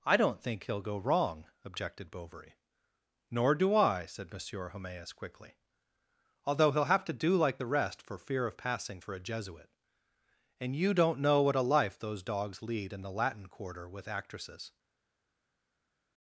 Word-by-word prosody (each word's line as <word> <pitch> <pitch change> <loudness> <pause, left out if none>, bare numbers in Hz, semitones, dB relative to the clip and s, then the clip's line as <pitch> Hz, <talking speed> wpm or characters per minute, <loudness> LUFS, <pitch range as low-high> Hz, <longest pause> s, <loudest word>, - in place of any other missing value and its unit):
"I - - +6
don't - - +2
think 115 -5 -5
he'll 100 - -4
go 105 +1 -5
wrong," 80 -4 +1 0.2
objected - - -8
Bovary. 85 -2 -14 0.7
"Nor 120 +4 +4
do 190 +6 +3
I," 95 - +4
said - - -11
Monsieur 90 -3 -8
Homais 90 -3 -10
quickly; - - -14 0.9
"although 145 +1 +5
he'll 145 0 +2
have 190 +1 +4
to - - -4
do 170 +4 +3
like 140 -7 +3
the 130 - -4
rest 145 +4 -1
for - - -11
fear 130 -3 -2
of 110 - -6
passing 105 -7 -4
for 95 +3 -10
a 95 - -8
Jesuit. 95 -5 -8 0.9
And 125 +1 -4
you 190 +7 +2
don't 165 -5 +4
know 145 0 +6
what 140 0 +3
a 130 - +4
life 125 -4 +3
those 105 -4 -7
dogs 100 -1 -4
lead 110 -4 -5
in 100 -1 -10
the 95 - -8
Latin 100 -1 -2
quarter 90 -2 -11
with 100 +2 -12
actresses. - - -8
115 Hz, 170 wpm, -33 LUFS, 95-145 Hz, 0.9 s, I